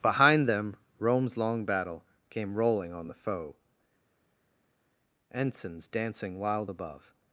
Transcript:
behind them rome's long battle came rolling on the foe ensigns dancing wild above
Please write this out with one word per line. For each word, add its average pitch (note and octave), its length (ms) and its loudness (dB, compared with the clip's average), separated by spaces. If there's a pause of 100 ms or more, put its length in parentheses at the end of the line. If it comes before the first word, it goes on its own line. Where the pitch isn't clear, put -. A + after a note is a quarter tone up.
behind C#3+ 480 6
them G#2 280 0 (220)
rome's B2 380 2
long A2+ 280 0
battle F2+ 380 -2 (260)
came G2+ 260 -6
rolling G#2 380 2
on E2 160 -8
the - 80 -12
foe E2+ 400 -6 (1800)
ensigns G#2+ 540 -6
dancing G#2+ 500 -6
wild G#2 320 -2
above E2+ 460 -12 (200)